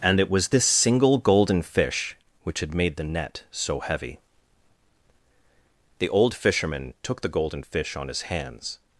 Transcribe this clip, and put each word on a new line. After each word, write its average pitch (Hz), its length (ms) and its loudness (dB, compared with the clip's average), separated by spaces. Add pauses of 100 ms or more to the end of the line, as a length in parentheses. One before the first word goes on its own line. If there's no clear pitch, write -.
And 95 180 4
it 95 120 2
was 95 180 2
this 127 160 4
single 131 540 4
golden 101 440 4
fish - 540 -2 (280)
which - 160 -6
had 80 140 -6
made 87 220 0
the 78 80 -8
net 78 480 -6
so - 280 -4
heavy. - 400 -6 (1800)
The 92 100 0
old 117 260 4
fisherman 73 680 -2
took - 200 -6
the - 80 -6
golden 78 360 -2
fish - 340 -4
on 69 120 -8
his 64 140 -8
hands. 67 560 -8 (220)